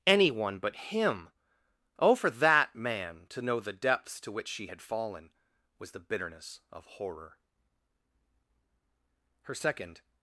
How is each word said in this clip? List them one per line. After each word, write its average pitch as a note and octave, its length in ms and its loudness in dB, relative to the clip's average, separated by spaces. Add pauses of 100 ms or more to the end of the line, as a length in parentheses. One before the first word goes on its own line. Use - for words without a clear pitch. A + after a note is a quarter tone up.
Anyone A#2+ 520 4
but G#2 160 -2
him! D#3+ 540 -2 (680)
Oh, G#3+ 160 8
for G#3 140 0
that D3 460 4
man F#2+ 540 -6
to - 120 -8
know A#2+ 180 0
the G2+ 140 -8
depths B2+ 480 -2
to A#2 100 -10
which G#2 160 -6
she G2+ 200 -8
had F2 160 -14
fallen, G#2 520 -8 (440)
was - 140 -14
the G2 80 -14
bitterness E2+ 600 -8 (100)
of E2 140 -16
horror. D#2+ 520 -12 (2000)
Her C3+ 120 -10
second F#2 460 -4 (220)